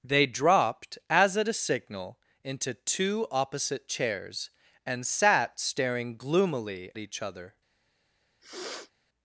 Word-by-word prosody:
They 140 +2 +5
dropped, 125 -5 +2
as 190 +4 +6
at 215 0 +1
a 230 - 0
signal, 105 - -4 0.2
into 135 -1 -5
two 200 - -1
opposite 135 +1 -3
chairs, - - -4 0.3
and 125 -1 -5
sat 205 - +4
staring 120 -2 -2
gloomily 125 - -1
each 105 -2 -9
other. - - -11
135 Hz, 105 wpm, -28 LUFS, 120-185 Hz, 0.3 s, as